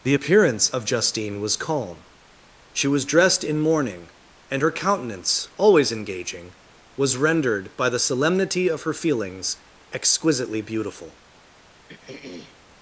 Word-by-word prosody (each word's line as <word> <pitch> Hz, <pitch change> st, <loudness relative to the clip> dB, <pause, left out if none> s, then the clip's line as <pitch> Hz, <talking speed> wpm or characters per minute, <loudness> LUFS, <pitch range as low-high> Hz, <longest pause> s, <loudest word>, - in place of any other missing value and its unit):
The 135 Hz, +3 st, +2 dB
appearance 140 Hz, -, +4 dB
of 130 Hz, -3 st, -6 dB
Justine 105 Hz, -1 st, -1 dB
was 105 Hz, 0 st, 0 dB
calm. 120 Hz, -, -6 dB, 0.7 s
She -, -, 0 dB
was 140 Hz, -1 st, 0 dB
dressed 185 Hz, +5 st, +4 dB
in 150 Hz, 0 st, -3 dB
mourning, 135 Hz, -, -2 dB, 0.4 s
and 135 Hz, 0 st, -2 dB
her 160 Hz, +2 st, +2 dB
countenance, 125 Hz, -, -1 dB
always 155 Hz, -, +5 dB
engaging, 90 Hz, -5 st, -9 dB, 0.4 s
was 135 Hz, -2 st, +2 dB
rendered, 130 Hz, -9 st, -1 dB
by 125 Hz, -1 st, +1 dB
the 125 Hz, -1 st, -1 dB
solemnity 180 Hz, +6 st, +1 dB
of 160 Hz, -4 st, -3 dB
her 160 Hz, -1 st, -3 dB
feelings, 100 Hz, -, -3 dB, 0.4 s
exquisitely 125 Hz, -9 st, +2 dB
beautiful. 110 Hz, 0 st, -8 dB
135 Hz, 120 wpm, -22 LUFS, 105-160 Hz, 0.7 s, always